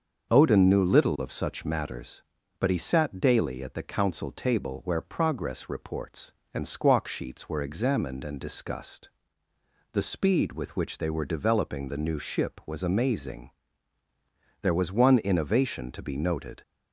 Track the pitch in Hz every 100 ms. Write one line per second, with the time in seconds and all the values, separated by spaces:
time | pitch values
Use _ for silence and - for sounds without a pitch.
0 | _ _ _ 120 151 101 95 98 90 123
1 | 113 67 67 - 80 - 78 80 73 60
2 | - - _ _ _ _ 95 92 - 165
3 | 156 95 90 120 73 64 65 - - -
4 | 101 - 71 - 127 117 67 67 - 82
5 | - - 160 127 73 62 - 69 - 76
6 | 55 - - _ _ - - - 143 123
7 | - - 64 - - 78 71 82 123 139
8 | 73 65 73 71 73 - - - - -
9 | - _ _ _ _ _ _ _ _ 104
10 | - - 190 180 90 78 78 - 82 -
11 | 80 78 73 80 107 113 80 71 69 71
12 | 78 78 - - 127 - - 80 90 101
13 | 135 98 69 57 60 _ _ _ _ _
14 | _ _ _ _ _ _ 98 85 87 101
15 | 131 127 98 90 73 117 135 - 62 -
16 | 71 69 87 76 62 57 _ _ _